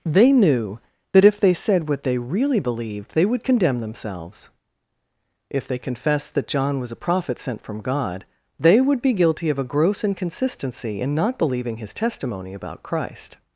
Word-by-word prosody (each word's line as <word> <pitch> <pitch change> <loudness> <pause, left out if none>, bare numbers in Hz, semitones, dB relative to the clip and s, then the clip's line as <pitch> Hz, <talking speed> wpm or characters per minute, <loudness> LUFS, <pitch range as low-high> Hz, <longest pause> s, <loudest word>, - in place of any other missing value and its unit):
They 195 - +6
knew 125 - +3 0.3
that 190 +1 +9
if 205 0 +7
they 190 -2 +5
said 180 -2 0
what 145 -2 -2
they 125 -2 0
really 210 - 0
believed 115 - -5
they 160 +3 +4
would 235 +3 -1
condemn 175 - +2
themselves. 100 -5 -9 1.0
If 135 -2 -4
they 130 - -3
confessed 145 +4 -2
that - - -1
John 140 0 -1
was 125 -2 -7
a 115 - -12
prophet 175 -8 -1
sent 125 -5 -7
from 110 0 -9
God, 115 -7 -3 0.3
they 175 +9 +7
would 270 -1 +2
be 265 -1 +3
guilty 165 -4 +2
of 145 -2 -1
a - - 0
gross 155 - 0
inconsistency 175 - -3
in 135 +3 -1
not 215 - 0
believing 125 -7 -2
his 110 -3 -9
testimony 120 - -4
about 100 - -11
Christ. - - -6
145 Hz, 175 wpm, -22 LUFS, 120-195 Hz, 1.0 s, that